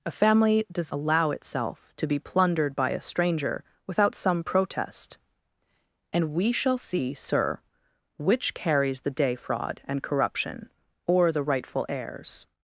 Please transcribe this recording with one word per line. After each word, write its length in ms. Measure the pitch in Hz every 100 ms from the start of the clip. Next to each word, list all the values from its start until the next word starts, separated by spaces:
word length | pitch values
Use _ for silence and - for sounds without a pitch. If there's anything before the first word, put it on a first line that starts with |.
A 80 | -
family 540 | - 214 220 220 220 -
does 200 | 180 160
allow 400 | 143 151 160 156
itself 600 | 143 - 135 117 - _ -
to 100 | 147
be 140 | 143
plundered 560 | - 190 180 165 147 139
by 140 | 131
a 120 | 123
stranger 640 | - - 175 160 139 - _ _ -
without 260 | 190 202
some 300 | - 190 175
protest; 720 | 165 190 190 - - - - - _ _ _ _ _ _ _ _ _
and 220 | 175 160
we 180 | 151 214
shall 240 | 240 262 254
see, 380 | - 170 127
sir, 460 | 147 - 135 73 - _ _ _ _ _ -
which 340 | 151 254 -
carries 480 | - 170 147 139 131
the 100 | 143
day 240 | 135 135
fraud 460 | 123 - 120 - - -
and 160 | 139
corruption 680 | - 139 120 - - - - _ _ _ -
or 260 | 180 170
the 100 | 151
rightful 440 | 143 135 - 135 -
heirs... 580 | 139 120 - - - - _